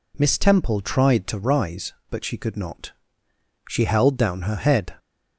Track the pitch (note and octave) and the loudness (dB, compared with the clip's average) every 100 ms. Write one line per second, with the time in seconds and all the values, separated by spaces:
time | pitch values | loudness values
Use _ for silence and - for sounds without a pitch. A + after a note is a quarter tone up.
0 | _ - C#3+ - G3+ G3+ - G#2 - - | _ -2 0 4 4 4 2 -2 -2 2
1 | C3+ A#2+ - G#2 G#2+ C#3+ F2+ E2+ - _ | 4 2 0 -4 0 0 0 -6 -12 _
2 | _ G#2+ - A#2 A2+ G2+ F2 - - _ | _ -8 -6 -6 -6 -4 -8 -8 -16 _
3 | _ _ _ _ _ _ - - A2+ G#2+ | _ _ _ _ _ _ -8 -2 0 4
4 | C3 C3 G#2 F#2 F2 G#2+ D3+ B2 F2 - | 2 2 -2 -2 -6 -2 0 0 -2 -16
5 | _ _ _ | _ _ _